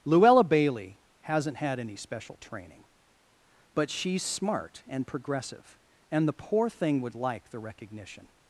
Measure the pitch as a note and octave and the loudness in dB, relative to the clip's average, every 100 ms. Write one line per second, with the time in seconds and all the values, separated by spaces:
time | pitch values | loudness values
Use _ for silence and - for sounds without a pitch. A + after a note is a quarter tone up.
0 | C#3+ E3 A3+ B3+ F3 D3+ D3 A#2 F#2+ G2+ | 4 8 10 8 8 4 4 0 -10 -18
1 | _ _ - D#3 D3 B2 D3 B2+ A#2 G2+ | _ _ -2 -2 -2 -4 -4 -4 -6 -10
2 | - A#2 - - - G#2+ F2 - _ _ | -10 -10 -10 -18 -14 -14 -14 -20 _ _
3 | _ _ _ _ _ _ _ - D3 - | _ _ _ _ _ _ _ -2 -2 -2
4 | F#3 F#3 - - F#3+ E3 E2 - - C3+ | -2 -2 -4 -4 -2 -4 -6 -18 -10 -6
5 | B2+ C#3 B2 C#3 - - - - _ _ | -6 -6 -4 -6 -6 -16 -20 -20 _ _
6 | _ D#3 D#3 - - G#3+ A3+ - D#3+ C#3 | _ 0 0 -2 -2 0 0 -2 -2 0
7 | A#2+ A2+ B2+ A2+ _ A#2 A2 - G#2 G#2+ | -2 -4 -6 -6 _ -12 -12 -14 -16 -14
8 | G2+ - F#2 _ | -16 -20 -20 _